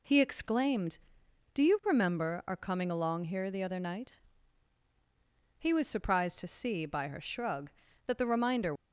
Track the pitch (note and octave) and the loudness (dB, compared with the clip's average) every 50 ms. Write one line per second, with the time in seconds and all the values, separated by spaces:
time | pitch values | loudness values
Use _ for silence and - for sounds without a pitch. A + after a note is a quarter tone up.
0 | _ - C#4+ C#4+ C#4 C#4 - - - - A3 A#3+ C4 C#4 C4 A3 F3+ E3 - - | _ 4 6 6 6 4 0 -8 -4 0 0 2 2 2 2 0 -2 -4 -6 -8
1 | - - - - _ _ _ _ _ _ _ - C#4+ E4 G4+ G#4 - G#4 E4+ A#3+ | -20 -20 -20 -20 _ _ _ _ _ _ _ 4 6 6 6 4 4 2 4 4
2 | G3 F3 F3 D#3+ D#3+ D#3+ E3+ F3 - - F#3+ - - - F#3 F#3 F3+ F3+ E3+ E3 | 4 4 2 0 0 -2 -2 -4 -4 -6 -8 -6 -4 -4 -2 0 0 0 0 0
3 | E3 D#3+ E3 E3+ F3 D#3+ G3 F#3+ F#3+ G3 F#3+ G3 F#3+ F#3 F#3 F3+ F3+ F3 F3 G#3 | 0 0 0 -2 -4 -4 -4 -4 -4 -4 -4 -4 -4 -4 -4 -4 -4 -4 -6 -6
4 | C4 - - _ _ - _ _ _ _ _ _ _ _ _ _ _ _ _ _ | -8 -12 -16 _ _ -20 _ _ _ _ _ _ _ _ _ _ _ _ _ _
5 | _ _ _ _ _ _ _ _ _ _ _ _ - D#4+ E4 D#4+ C#4+ - - G#3 | _ _ _ _ _ _ _ _ _ _ _ _ 0 0 2 2 0 0 -4 -4
6 | - - F#3+ F3+ F3+ F3 - - - F3 - - - B3 G#3+ E3+ D#3 D3 - D3 | 0 2 2 2 2 -2 -4 -8 -10 -10 -10 -6 -4 -4 -2 -4 -4 -4 -4 -6
7 | C#3 C#3+ C#3 - - - - - A#3+ A3 D#3 C#3 C#3+ C#3+ _ _ _ _ _ _ | -6 -6 -8 -10 -10 -8 -8 -4 -4 -4 -4 -4 -6 -10 _ _ _ _ _ _
8 | _ - B3 - B3+ A#3 A#3 A#3+ A#3+ B3 B3+ A#3+ G#3 E3+ D3 - _ _ | _ -6 -2 -2 0 0 2 2 2 2 0 0 0 -2 -4 -6 _ _